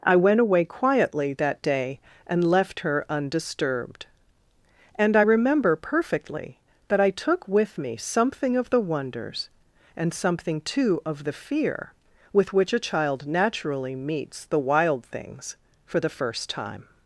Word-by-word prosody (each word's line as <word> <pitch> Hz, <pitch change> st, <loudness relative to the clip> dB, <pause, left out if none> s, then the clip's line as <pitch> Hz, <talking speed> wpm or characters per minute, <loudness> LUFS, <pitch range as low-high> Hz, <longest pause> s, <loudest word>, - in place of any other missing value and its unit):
I 185 Hz, -, +6 dB
went 200 Hz, +5 st, +6 dB
away 185 Hz, -8 st, +5 dB
quietly 165 Hz, -, +1 dB
that 140 Hz, 0 st, -2 dB
day 135 Hz, -2 st, -2 dB, 0.3 s
and 175 Hz, -1 st, +1 dB
left 190 Hz, +2 st, +2 dB
her 145 Hz, -4 st, -1 dB
undisturbed; 145 Hz, -4 st, -4 dB, 0.9 s
and 215 Hz, +1 st, +3 dB
I 215 Hz, -, +9 dB
remember 225 Hz, -, +5 dB
perfectly 315 Hz, -, -4 dB, 0.3 s
that 200 Hz, -1 st, +3 dB
I 195 Hz, -1 st, +5 dB
took 320 Hz, -, -1 dB
with 210 Hz, +1 st, +2 dB
me 120 Hz, -7 st, -6 dB
something 250 Hz, -, 0 dB
of 250 Hz, -1 st, -2 dB
the 250 Hz, -1 st, +5 dB
wonders, 135 Hz, -, -5 dB, 0.5 s
and 165 Hz, 0 st, -2 dB
something 170 Hz, -3 st, -2 dB
too 205 Hz, -, 0 dB
of 155 Hz, -2 st, -6 dB
the 150 Hz, -1 st, -4 dB
fear, 295 Hz, -, -4 dB, 0.4 s
with 200 Hz, -2 st, +3 dB
which 190 Hz, 0 st, +3 dB
a 235 Hz, -, +3 dB
child 145 Hz, -, -2 dB
naturally 150 Hz, -, -1 dB
meets 140 Hz, +2 st, -7 dB
the 160 Hz, -, 0 dB
wild 145 Hz, -2 st, +2 dB
things -, -, -11 dB, 0.3 s
for -, -, -1 dB
the -, -, -1 dB
first -, -, -5 dB
time. -, -, -8 dB
170 Hz, 150 wpm, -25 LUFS, 145-215 Hz, 0.9 s, I